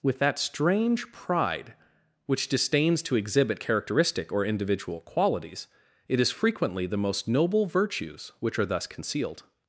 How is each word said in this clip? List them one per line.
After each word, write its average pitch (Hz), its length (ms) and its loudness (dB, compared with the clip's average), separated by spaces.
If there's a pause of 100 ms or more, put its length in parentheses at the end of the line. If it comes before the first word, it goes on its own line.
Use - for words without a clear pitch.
With 131 160 2
that 139 200 2
strange 220 720 0
pride 110 640 -2 (500)
which - 220 0
disdains 151 560 2
to - 120 0
exhibit 110 460 2
characteristic 110 720 0
or 101 140 2
individual 98 560 -2
qualities, 101 680 -2 (400)
it 127 120 2
is 120 120 2
frequently 110 540 0
the 98 120 -4
most 101 300 -2
noble 175 380 2
virtues 170 760 -4
which 113 180 -2
are 104 80 2
thus 90 200 -2
concealed. - 580 -6 (240)